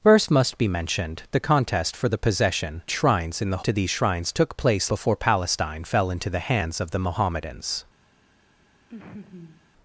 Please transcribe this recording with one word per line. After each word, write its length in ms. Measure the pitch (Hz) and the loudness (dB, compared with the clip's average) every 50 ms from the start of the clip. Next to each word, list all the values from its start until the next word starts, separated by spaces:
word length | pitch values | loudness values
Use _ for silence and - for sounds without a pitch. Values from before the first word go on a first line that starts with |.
| - | 10
First 280 | 214 214 220 - - | 8 8 8 6 4
must 260 | 156 135 127 - - | 4 4 4 2 0
be 100 | - 120 | 0 0
mentioned 560 | 101 90 85 82 80 - - 90 78 80 - - - | 0 0 -2 -2 -4 -4 -4 -4 -6 -6 -12 -12 -2
the 100 | - 135 | -2 -2
contest 560 | - - 151 143 123 - - 90 82 - - | 2 4 2 2 2 0 0 -2 -2 -2 -4
for 140 | - - 120 | -2 -2 -2
the 80 | 104 | -2
possession 640 | - - 117 98 - 113 95 - - - 78 76 85 - - | 0 0 0 2 2 2 0 0 -2 -6 -6 -8 -10 -8 -8
shrines 500 | - - - 139 110 87 82 82 80 - | -4 2 2 4 4 2 0 -4 -4 -4
in 80 | 107 98 | -2 -2
the 140 | 95 90 | -2 -2
To 100 | - - | -2 0
these 180 | 107 101 95 87 | 0 0 0 0
shrines 420 | - - 127 104 90 87 85 - | 0 0 0 0 0 0 -4 -4
took 240 | - - 160 - - | 0 0 0 0 0
place 360 | - - 131 107 95 - | 0 0 2 2 2 0
before 300 | - 113 - - 120 104 | -2 -4 -2 0 -2 -2
Palestine 680 | - - 120 110 95 90 - - - 80 76 78 80 85 | 2 2 2 2 2 0 -2 -2 -4 -4 -6 -6 -10 -8
fell 260 | - - 110 95 92 | 0 0 0 2 0
into 200 | 90 87 - 98 | -2 -4 -4 -4
the 100 | 90 87 | -4 -4
hands 400 | - - 127 107 85 80 80 - | -2 -2 -2 -2 -2 -4 -4 -6
of 120 | 95 80 | -6 -4
the 80 | - 92 | -2 -2
Mohammedans. 840 | 92 87 85 107 104 90 82 80 - 78 - - - - - - - _ _ _ _ _ _ _ _ _ _ _ _ _ _ _ _ _ _ _ _ _ 233 214 - 175 180 208 190 - 180 175 165 160 156 156 _ _ _ _ | -2 -2 -2 0 -2 -2 -2 -4 -6 -8 -12 -10 -8 -8 -8 -8 -10 _ _ _ _ _ _ _ _ _ _ _ _ _ _ _ _ _ _ _ _ _ -20 -20 -18 -18 -18 -18 -18 -18 -20 -20 -20 -20 -20 _ _ _ _ _